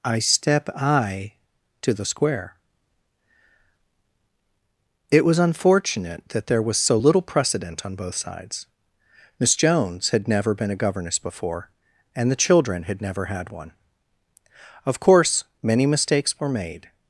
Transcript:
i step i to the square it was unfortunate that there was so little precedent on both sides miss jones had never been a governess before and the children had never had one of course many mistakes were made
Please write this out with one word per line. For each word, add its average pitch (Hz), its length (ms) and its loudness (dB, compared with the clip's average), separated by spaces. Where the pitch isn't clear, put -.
i 113 160 0
step - 560 0
i 113 580 -2
to 123 120 0
the 101 120 -6
square 131 520 -4
it 139 140 6
was 165 140 4
unfortunate 170 920 0
that - 180 -4
there 117 140 2
was 110 160 0
so - 200 2
little 151 260 4
precedent 95 600 -4
on 95 120 -10
both 90 200 -8
sides 87 540 -12
miss - 160 2
jones 123 560 2
had 107 180 0
never 107 260 2
been 101 160 -4
a 101 60 -4
governess 95 420 -4
before 87 520 -8
and 123 180 0
the 131 40 0
children 117 480 2
had 98 160 -6
never 98 260 -4
had 92 240 -8
one 78 220 -14
of 131 160 -2
course - 440 6
many 113 240 2
mistakes 143 540 0
were 147 80 -4
made 92 420 -8